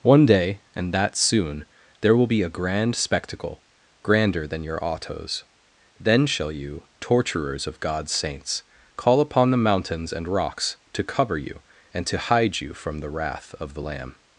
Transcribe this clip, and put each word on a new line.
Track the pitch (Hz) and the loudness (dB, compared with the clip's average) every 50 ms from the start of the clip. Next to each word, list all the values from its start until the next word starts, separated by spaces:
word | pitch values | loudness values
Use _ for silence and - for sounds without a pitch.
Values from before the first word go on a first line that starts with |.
| - | 8
One | 123 135 151 151 | 8 8 8 10
day, | 123 104 95 87 92 101 - _ _ _ | 8 6 6 4 0 -2 -6 _ _ _
and | - 90 90 85 | -6 -4 -2 0
that | 95 101 - - | 0 0 0 0
soon, | - - - - - 85 76 73 76 76 _ _ _ _ _ _ _ | -2 0 2 2 2 0 0 -4 -8 -10 _ _ _ _ _ _ _
there | - 104 113 | 4 4 6
will | 120 123 | 6 4
be | 117 117 107 | 2 2 0
a | 92 85 | 0 -2
grand | - - 90 90 95 101 110 120 117 | -2 -4 -2 0 0 0 0 0 -2
spectacle, | - - - 101 87 - - - - - - - _ _ _ _ _ _ _ _ _ | -2 -2 -2 -2 -2 -2 -6 -12 -10 -10 -10 -10 _ _ _ _ _ _ _ _ _
grander | - 101 104 110 110 101 85 85 76 | 0 2 4 4 4 2 0 -2 -4
than | 73 80 80 80 | -4 -8 -8 -6
your | 78 80 - | -6 -6 -4
Autos. | 82 85 80 80 - - 80 78 80 80 - - - _ _ _ _ _ _ _ _ _ _ _ | -4 -4 -4 -6 -8 -10 -10 -10 -8 -10 -10 -10 -12 _ _ _ _ _ _ _ _ _ _ _
Then | 90 110 113 123 147 | 2 4 4 4 4
shall | 139 - - 76 76 78 | 2 -2 -4 -4 -6 -4
you, | 73 69 71 73 71 - _ _ _ | -6 -8 -8 -10 -12 -14 _ _ _
torturers | - - 123 123 123 - - 85 76 69 69 71 - | 0 2 2 2 2 0 -4 -4 -4 -4 -6 -6 -8
of | 78 - _ | -8 -8 _
God's | - 82 78 78 76 - - | -4 -4 -4 -4 -4 -4 -4
saints, | - - 78 69 67 - - - - - _ _ _ _ _ _ | -4 -4 -6 -8 -8 -8 -8 -8 -8 -8 _ _ _ _ _ _
call | - - 123 127 139 | -2 2 4 4 4
upon | 151 147 - 139 127 127 | 2 2 4 4 4 4
the | 131 | 4
mountains | 120 113 110 101 92 - - - 82 82 85 - | 2 4 2 2 2 0 -4 -6 -6 -6 -8 -6
and | 82 85 85 | -6 -4 -2
rocks | 95 95 82 73 - - - - - _ _ _ - | 0 0 0 -2 -4 -6 -8 -8 -8 _ _ _ -8
to | - 95 | -8 -6
cover | - - - 135 110 87 | -4 0 -2 0 0 -2
you, | 78 67 - - - _ _ _ _ _ _ - | -6 -6 -8 -12 -14 _ _ _ _ _ _ -8
and | 90 85 | -6 -6
to | - - 95 | -4 -6 -6
hide | - - 120 117 117 107 85 - | 0 2 2 2 2 0 -2 -6
you | 69 73 73 | -10 -10 -12
from | - - 78 76 76 | -10 -8 -8 -6 -6
the | 73 73 | -8 -6
wrath | 73 80 80 76 - - - - - - | -6 -4 -4 -4 -6 -8 -12 -18 -14 -12
of | 80 71 71 | -12 -10 -10
the | 76 | -8
Lamb." | 73 76 73 67 65 - - _ _ _ _ | -8 -8 -8 -8 -10 -14 -16 _ _ _ _